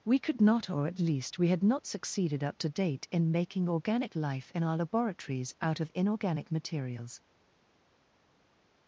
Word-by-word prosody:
We 245 +5 +5
could 275 -3 -2
not 220 +1 +6
or 145 -5 -1
at 175 +3 -6
least 160 -7 -1
we 175 -1 +4
had 180 -1 +3
not 235 +8 +4
succeeded 170 -7 -2
up 145 - -3
to 160 - 0
date 155 -3 -2
in 170 -2 +3
making 175 +2 0
organic 215 +9 0
life 140 -4 -3
in 170 - +1
our 160 0 +1
laboratories 170 - -2
out 160 -1 0
of 160 -1 -3
inorganic 185 -5 0
materials. 130 -7 -5
170 Hz, 160 wpm, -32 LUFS, 150-195 Hz, -, not